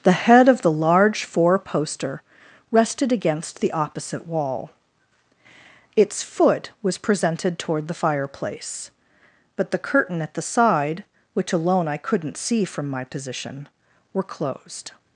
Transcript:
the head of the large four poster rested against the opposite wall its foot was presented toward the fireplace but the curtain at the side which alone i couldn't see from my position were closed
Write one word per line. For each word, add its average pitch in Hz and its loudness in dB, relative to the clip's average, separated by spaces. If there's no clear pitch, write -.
the 190 6
head 247 8
of 254 4
the 170 4
large 170 4
four 175 2
poster 151 -6
rested 226 2
against 170 -2
the 202 0
opposite 151 -6
wall 147 -6
its - 2
foot - 0
was 190 -2
presented 170 -2
toward 156 -4
the 170 -8
fireplace - -6
but 285 -4
the 185 -2
curtain - -2
at 151 -8
the 165 -6
side 170 0
which 190 -2
alone 175 2
i 147 -4
couldn't 156 -4
see 226 -2
from 143 -8
my 131 -6
position 135 -10
were 190 -2
closed - -10